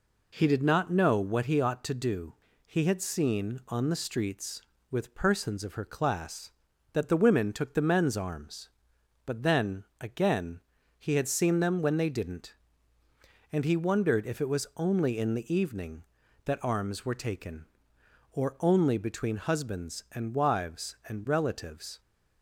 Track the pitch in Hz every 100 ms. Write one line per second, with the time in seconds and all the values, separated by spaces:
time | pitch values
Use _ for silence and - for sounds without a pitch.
0 | _ _ _ - 156 139 147 165 175 180
1 | 175 107 98 117 120 151 123 123 - 131
2 | 120 95 82 - _ _ _ 170 156 190
3 | - - 139 104 101 127 - 120 139 170
4 | - 131 101 98 - - _ _ _ 123
5 | - - 190 202 - 101 101 - 101 -
6 | 151 92 80 - - _ _ _ _ 151
7 | 143 165 226 156 104 - 147 - 151 180
8 | 160 107 92 78 76 - - _ _ _
9 | _ _ - 117 147 156 104 95 - _
10 | 113 - 190 117 85 85 _ _ _ _
11 | - 143 131 - 175 170 175 180 151 156
12 | 165 123 87 87 - _ _ _ _ _
13 | _ _ _ _ _ 151 143 170 175 202
14 | 175 113 113 117 139 143 - - 175 196
15 | 147 110 110 117 117 175 180 101 82 80
16 | - _ _ _ - 139 127 107 101 98
17 | 127 123 120 95 90 80 80 _ _ _
18 | _ _ _ - 135 - 170 185 151 113
19 | 110 - 117 107 - 160 127 92 85 -
20 | _ 120 113 127 147 107 85 82 - -
21 | - 107 110 151 147 - 85 80 - -
22 | _ _ _ _